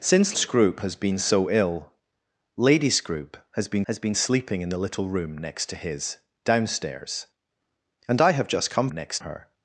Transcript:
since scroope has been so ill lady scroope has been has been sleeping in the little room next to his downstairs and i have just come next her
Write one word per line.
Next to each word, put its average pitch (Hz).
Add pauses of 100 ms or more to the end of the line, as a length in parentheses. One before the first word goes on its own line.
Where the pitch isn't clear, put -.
since 196
scroope 107
has 92
been 98
so 95
ill 92 (640)
lady 143
scroope 78 (200)
has 107
been 101
has 110
been 107
sleeping 123
in 87
the 90
little 98
room 85
next 78
to 87
his 76 (260)
downstairs 104 (840)
and 120
i 175
have 139
just -
come 127
next 78
her - (140)